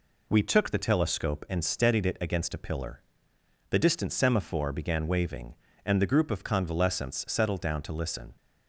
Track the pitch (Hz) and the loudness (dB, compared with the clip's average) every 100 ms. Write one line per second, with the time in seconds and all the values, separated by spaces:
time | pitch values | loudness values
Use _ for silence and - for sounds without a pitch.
0 | _ _ _ 107 101 214 208 98 - 98 | _ _ _ 2 6 2 2 -2 2 2
1 | 82 - 80 73 - 90 - - 117 113 | 2 0 -2 -2 -4 -4 -2 2 2 4
2 | 92 - 85 87 - - - 73 60 57 | 0 -2 -2 -2 -2 -8 -6 -6 -6 -12
3 | _ _ _ _ _ _ _ 101 - - | _ _ _ _ _ _ _ 2 2 2
4 | 90 - 131 113 - 80 73 67 78 80 | -4 0 2 2 0 -2 -2 -2 -2 -2
5 | 80 90 85 64 58 - _ _ - 101 | 0 0 0 -4 -12 -16 _ _ 0 2
6 | 95 143 156 98 - 101 85 82 92 - | 4 2 2 -4 -2 -2 0 2 2 0
7 | 67 - - - 110 95 80 76 - 78 | -6 -8 -6 0 0 0 -2 -4 -4 -4
8 | 82 - 57 - _ _ | -4 -6 -12 -18 _ _